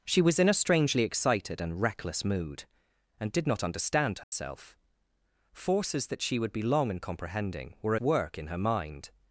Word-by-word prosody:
She 185 Hz, -, +5 dB
was 170 Hz, -1 st, +5 dB
in 180 Hz, +2 st, +7 dB
a -, -, +7 dB
strangely 155 Hz, -, +4 dB
excited 110 Hz, -, 0 dB
and 85 Hz, +2 st, -5 dB
reckless 95 Hz, -7 st, -2 dB
mood, 85 Hz, -8 st, -3 dB, 0.5 s
and 110 Hz, -1 st, -4 dB
did 170 Hz, +4 st, 0 dB
not 120 Hz, -8 st, 0 dB
understand 85 Hz, -1 st, 0 dB
herself. -, -, -8 dB, 0.8 s
Forces 185 Hz, -, -1 dB
that -, -, -7 dB
she 125 Hz, -, 0 dB
would 115 Hz, -2 st, -3 dB
be 110 Hz, -, -4 dB
long 140 Hz, +2 st, +2 dB
in 95 Hz, -3 st, -5 dB
comprehending 90 Hz, -, -7 dB
were 110 Hz, +1 st, +1 dB
work 150 Hz, +6 st, 0 dB
in 80 Hz, -, -9 dB
her 85 Hz, +2 st, -6 dB
mind. 95 Hz, -9 st, -2 dB
110 Hz, 175 wpm, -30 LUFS, 90-145 Hz, 0.8 s, in